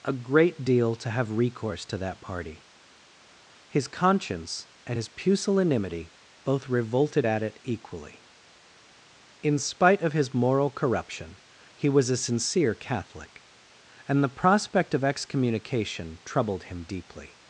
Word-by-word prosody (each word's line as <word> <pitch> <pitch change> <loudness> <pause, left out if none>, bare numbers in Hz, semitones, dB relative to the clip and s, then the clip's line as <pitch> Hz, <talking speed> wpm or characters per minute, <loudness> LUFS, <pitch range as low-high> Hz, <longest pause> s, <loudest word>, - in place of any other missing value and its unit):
a 140 - -2
great 145 +5 +3
deal 120 -3 +3
to 120 +2 -7
have 120 -1 -2
recourse 115 -1 -2
to 105 - -6
that 95 -1 -7
party; 85 -5 -10 1.1
his 145 -4 0
conscience 180 - 0 0.2
and 120 - -4
his 115 -2 -5
pusillanimity 165 - +1 0.3
both 135 -1 -1
revolted 125 +4 +1
at 110 -1 +1
it 110 - -6
equally; 120 -5 -9 1.2
in 150 -1 +2
spite 180 +7 +4
of 165 -2 0
his 145 -5 0
moral 130 +3 +3
corruption, - - -3 0.4
he 145 - 0
was 140 -2 +4
a 130 - +2
sincere 120 -2 +1
Catholic, - - -9 0.6
and 140 +1 +3
the 140 - +3
prospect 185 - +3
of 135 - +1
excommunication 115 - -2
troubled 100 -4 -2
him 85 -1 -11
deeply. 90 +1 -13
125 Hz, 130 wpm, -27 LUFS, 110-145 Hz, 1.2 s, spite